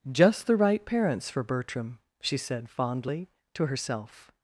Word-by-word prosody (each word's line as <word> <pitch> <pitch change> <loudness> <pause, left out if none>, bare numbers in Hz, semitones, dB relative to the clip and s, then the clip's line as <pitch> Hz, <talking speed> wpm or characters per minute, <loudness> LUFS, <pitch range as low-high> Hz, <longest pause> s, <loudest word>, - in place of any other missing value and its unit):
"Just 180 - +6
the 235 - +6
right 210 -1 +4
parents 230 -5 0
for 135 - -3
Bertram," 125 -1 -5 0.2
she 140 - 0
said 125 -4 -5
fondly, 130 +7 -3 0.3
to 160 - 0
herself. 115 -5 -6
135 Hz, 150 wpm, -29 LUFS, 125-190 Hz, 0.3 s, Just